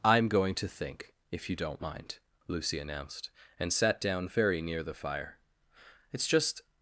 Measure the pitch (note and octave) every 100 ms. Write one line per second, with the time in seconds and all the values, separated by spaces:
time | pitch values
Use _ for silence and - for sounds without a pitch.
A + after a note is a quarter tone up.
0 | A2 A#2 A2+ G2+ F#2+ F#2+ G2 - C#2+ -
1 | - _ _ E2+ - F2+ D#2+ C#2+ D#2+ -
2 | - - _ _ - F2 - D#2 C#2+ D2
3 | C#2+ - - - - _ F2 - A2 -
4 | G2+ F#2 F#2 - G#2 E2+ E2 E2 D#2 D2+
5 | C#2+ C#2+ - - _ _ _ - - -
6 | _ - - D#3+ - - _ _